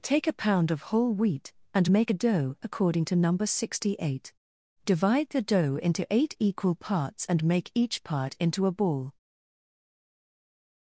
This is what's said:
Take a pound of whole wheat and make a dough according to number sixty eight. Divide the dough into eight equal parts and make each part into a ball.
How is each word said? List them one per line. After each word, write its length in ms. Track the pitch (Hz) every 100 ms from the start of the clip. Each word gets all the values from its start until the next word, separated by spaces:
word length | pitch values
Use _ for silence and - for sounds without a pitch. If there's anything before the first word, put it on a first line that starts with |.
Take 240 | - 294
a 80 | 311
pound 380 | - 208 190 165
of 180 | 156 -
whole 240 | 220 247
wheat 400 | 202 220 143 - - -
and 160 | 196 175
make 240 | 196 226
a 40 |
dough 440 | 185 240 190 131 135
according 440 | - - 185 165 156
to 100 | 175
number 300 | 170 180 208
sixty 400 | - 226 - 208
eight. 480 | 196 160 135 - _ _ _ _ _
Divide 460 | - 170 196 254 311
the 120 | 277
dough 380 | 208 196 147 139
into 240 | 170 170 -
eight 260 | 226 302 -
equal 380 | 208 - 185 170
parts 500 | - 185 135 - -
and 160 | 170
make 260 | 160 175 - 240
each 260 | 240 -
part 340 | - 147 131 -
into 260 | 170 175 190
a 60 |
ball. 420 | 180 196 139 135 _ _ _ _ _ _ _ _ _ _ _ _ _ _ _ _ _ _